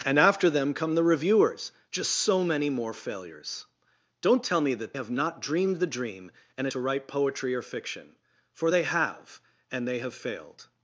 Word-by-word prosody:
And 135 +1 +3
after 195 +3 +7
them 145 -2 +1
come 160 +2 -1
the 165 - +4
reviewers, 170 - +4 0.2
just - - 0
so 190 -3 +3
many 150 -4 +1
more 120 -5 -3
failures. 90 -6 -9 0.6
Don't 250 0 +4
tell 175 -9 +2
me 140 -3 +2
that 115 +3 -9
have 130 -4 -7
not 155 +7 -2
dreamed 180 +5 0
the 180 - +2
dream 110 - -7 0.3
and 130 +1 -2
to 130 - -4
write 135 +1 -2
poetry 135 -2 -1
or 125 - -3
fiction; - - -9 0.4
for 165 0 0
they 175 +1 +4
have, - - -2 0.3
and 125 -2 -3
they 125 0 -2
have 125 0 -6
failed. - - -10
140 Hz, 185 wpm, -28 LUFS, 125-170 Hz, 0.6 s, after